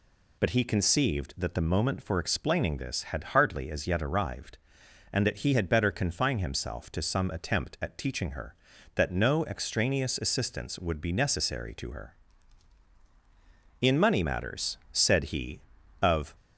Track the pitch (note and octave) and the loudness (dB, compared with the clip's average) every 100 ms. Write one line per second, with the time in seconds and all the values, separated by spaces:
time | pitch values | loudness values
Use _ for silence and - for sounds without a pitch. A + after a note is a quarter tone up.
0 | _ _ _ _ F#2 B2 A#2+ G#2 - - | _ _ _ _ 2 2 2 2 4 4
1 | B2+ C#2+ C#2+ - F2 - E2 F#2 B2 - | 2 0 -4 -4 -2 2 2 4 2 -2
2 | - F#2 - - C#3+ F3 G2 C#2 B1+ - | -2 -2 0 -2 0 0 0 -2 -6 -8
3 | - D#2 - C3+ D3 C#2+ C2 D2+ - E2+ | -6 -6 2 2 2 0 -6 -6 -2 0
4 | D2 F#2 D#2+ B1 - - _ _ - - | 0 0 -2 -6 -14 -20 _ _ -20 -20
5 | - G2 G2+ F#2+ C#3+ B2+ F#2+ A2+ G#2+ - | -4 2 2 2 2 2 4 4 4 2
6 | F2+ - C3 A#2+ D#2 - - A#1 - - | -4 0 -2 0 -2 -4 -6 -8 -8 -6
7 | - F#2+ F#2 E2+ - G2+ B1+ - - - | -2 0 -2 -4 -2 -2 -2 -8 -8 -4
8 | C3+ - D#2+ C2+ A1 - _ - - - | -6 -2 -4 -6 -10 -14 _ -20 -8 0
9 | F2+ F2+ A2+ D#3 D#3 G2+ - A2+ A#2+ C#3 | 0 2 2 2 -2 -6 -4 -2 0 0
10 | C3 - - - A#2+ - A#1+ - E2+ D#2+ | -2 -4 -2 -2 -4 -6 -10 -6 -4 -2
11 | E2+ F#2 C#3 - - A#1+ A1+ A1+ A#1 C#2 | 0 0 0 0 -2 -4 -8 -10 -10 -10
12 | G#1 - - - - - - - _ - | -12 -18 -20 -20 -20 -20 -20 -20 _ -20
13 | - - _ _ - - - _ B2+ C#3 | -20 -20 _ _ -20 -20 -20 _ 4 6
14 | G#3+ C#3+ D#2 A#1+ A#1 - - - - - | 4 4 0 -2 -4 -6 -8 -8 -8 -2
15 | - F2+ C#2+ D2 B1 - - - - - | 4 4 4 -4 -6 -12 -18 -20 -20 0
16 | F#2 D#2+ C#2+ - _ | 4 4 0 -14 _